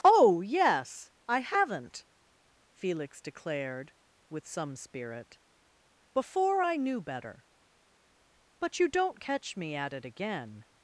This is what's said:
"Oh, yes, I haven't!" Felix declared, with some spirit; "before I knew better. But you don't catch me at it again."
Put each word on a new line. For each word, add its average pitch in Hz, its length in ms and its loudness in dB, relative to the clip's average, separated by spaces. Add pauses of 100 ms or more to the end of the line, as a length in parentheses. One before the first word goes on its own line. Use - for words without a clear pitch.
"Oh, 269 380 10
yes, 202 720 0 (160)
I 247 120 0
haven't!" 247 640 -2 (680)
Felix 165 500 -6
declared, 139 720 -8 (360)
with 156 180 -10
some 147 280 -6
spirit; 120 640 -12 (760)
"before 381 480 0
I 339 160 0
knew 262 260 -2
better. 120 440 -10 (1160)
But - 200 -4
you 349 80 4
don't 370 340 -2
catch - 360 -6
me 160 200 -6
at 143 180 -4
it 131 120 -10
again." 123 600 -8 (180)